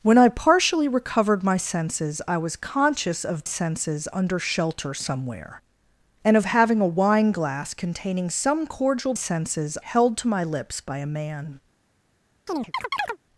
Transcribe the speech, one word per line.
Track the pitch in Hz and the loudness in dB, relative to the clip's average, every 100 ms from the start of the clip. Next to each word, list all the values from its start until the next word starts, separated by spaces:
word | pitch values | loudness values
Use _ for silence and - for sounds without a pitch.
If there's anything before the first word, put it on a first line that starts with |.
"When | 214 240 | 8 8
I | 247 | 8
partially | 240 320 359 - 330 294 | 6 4 4 4 0 0
recovered | 247 - - 208 202 | -2 0 0 2 2
my | 190 185 | 2 0
senses | - 175 160 - 156 147 - | -2 -4 -4 -4 -6 -6 -4
I | 175 | -4
was | 165 | -4
conscious | - - 277 294 285 180 170 | -8 -6 2 2 2 -4 -4
of | - 165 | -4 -6
senses | - - 165 165 - 151 - | -6 -4 -4 -2 -4 -4 -4
under | 190 185 180 | -2 0 -2
shelter | - - 165 - 143 | -2 -2 -2 -4 -8
somewhere, | 139 - 131 127 104 - - _ _ _ _ _ _ | -8 -6 -4 -6 -10 -14 -18 _ _ _ _ _ _
and | 214 | 4
of | 220 | 4
having | 190 233 226 226 | 4 4 4 4
a | 185 | 2
wine | 170 196 214 214 | 4 4 6 4
glass | 196 151 139 - | 2 -2 -4 -8
containing | - 175 170 196 185 180 | -6 -6 -4 -4 -4 -4
some | - 269 311 311 | -2 0 0 -2
cordial | - 262 262 262 | -2 0 0 -2
senses | 240 - 165 160 - 151 - | -4 -4 -4 -2 -4 -6 -8
held | - 240 240 226 | -2 2 2 2
to | 240 | -2
my | 196 | -2
lips | 170 151 - - | -2 -4 -6 -12
by | - 139 | -8 -8
a | 143 | -6
man. | 151 151 151 151 135 _ _ _ _ _ _ _ _ - 330 240 932 494 1077 740 415 _ | -6 -6 -10 -12 -14 _ _ _ _ _ _ _ _ -6 -6 -4 -8 -8 -6 -6 -8 _